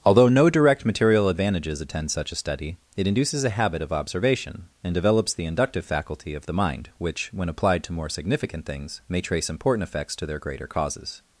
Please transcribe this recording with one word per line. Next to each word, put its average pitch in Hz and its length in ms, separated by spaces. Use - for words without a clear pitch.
Although 117 260
no 139 200
direct 147 340
material 107 460
advantages 85 500
attend 78 300
such - 220
a - 60
study, 73 400
it 98 80
induces 135 380
a 127 80
habit 98 320
of - 80
observation, 90 760
and 90 120
develops 104 400
the 87 100
inductive 82 400
faculty 76 480
of 73 140
the 80 60
mind, 82 440
which, - 340
when 90 180
applied 90 340
to - 100
more 80 160
significant 82 560
things, 71 420
may 90 140
trace 85 260
important 104 360
effects 76 320
to - 100
their 76 140
greater 67 280
causes. - 540